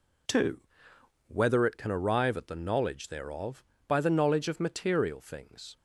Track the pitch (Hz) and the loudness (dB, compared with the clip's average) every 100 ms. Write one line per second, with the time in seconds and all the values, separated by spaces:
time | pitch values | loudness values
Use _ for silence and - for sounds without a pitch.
0 | _ _ - 247 82 - _ _ - - | _ _ 0 2 2 -2 _ _ -20 -20
1 | _ _ _ 85 117 120 120 - 107 92 | _ _ _ 0 4 4 2 0 -4 0
2 | 98 113 127 101 - 85 87 120 107 69 | 2 2 2 -2 -8 -8 -2 0 0 -4
3 | - 78 69 76 104 131 _ _ - 143 | -10 -10 -8 -8 -8 -10 _ _ -2 0
4 | 160 160 147 151 151 156 165 - 190 175 | 2 4 4 2 -2 -4 -6 -4 -2 0
5 | 95 69 - 73 - - - - | 0 -4 -12 -14 -14 -18 -18 -18